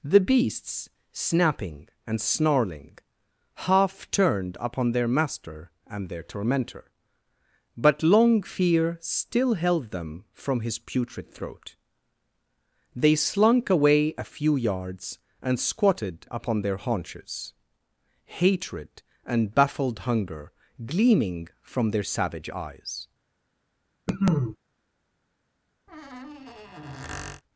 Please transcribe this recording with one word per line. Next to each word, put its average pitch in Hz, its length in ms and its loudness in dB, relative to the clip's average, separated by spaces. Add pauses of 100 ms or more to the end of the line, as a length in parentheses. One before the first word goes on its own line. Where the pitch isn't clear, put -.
The 160 160 8
beasts, 196 680 2 (220)
snapping 110 760 -2 (200)
and 110 120 -2
snarling, 113 800 -2 (560)
half - 560 0
turned 101 500 0
upon 120 340 -2
their 120 140 0
master 117 640 -4 (140)
and 101 240 -8
their 85 140 -8
tormentor, 117 640 -4 (880)
but 147 240 4
long 220 400 6
fear 170 580 0
still - 540 -2
held 170 380 0
them 82 420 -8
from 127 280 -2
his 110 180 -4
putrid - 520 -6
throat. - 440 -12 (1200)
They 151 200 6
slunk 226 540 2
away 151 480 4
a 110 60 -8
few 151 320 0
yards 95 640 -4 (200)
and 127 200 -2
squatted 110 720 -2
upon 113 300 -2
their 98 160 -2
haunches, - 760 -6 (720)
hatred - 800 -2 (240)
and 113 260 0
baffled 135 460 2
hunger 85 540 -4 (320)
gleaming 123 640 2 (120)
from 113 300 0
their 101 140 0
savage 85 440 -4
eyes. 76 600 -12 (4000)